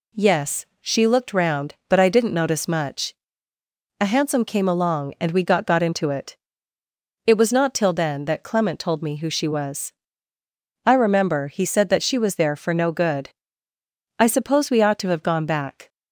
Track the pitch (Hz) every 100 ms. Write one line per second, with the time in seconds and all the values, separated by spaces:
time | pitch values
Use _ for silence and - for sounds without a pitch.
0 | _ - 202 165 143 - - _ - -
1 | 226 247 - 190 170 143 143 - _ 185
2 | 190 233 226 165 160 156 - 160 143 -
3 | - _ _ _ _ _ _ _ _ _
4 | 202 247 285 262 220 208 190 175 175 156
5 | 139 - 170 180 175 180 214 170 170 165
6 | 151 139 - - _ _ _ _ _ _
7 | _ _ - 208 220 247 269 - 196 170
8 | 160 143 147 156 - 226 208 151 - 160
9 | 156 147 160 - 160 147 139 147 - _
10 | _ _ _ _ _ _ _ _ 226 262
11 | 220 196 190 151 143 - 185 - 190 180
12 | - 254 214 - 156 147 - 170 170 160
13 | 170 143 135 _ _ _ _ _ _ _
14 | _ - 233 269 233 285 285 233 208 208
15 | 190 165 - 165 156 156 135 _ - _
16 | _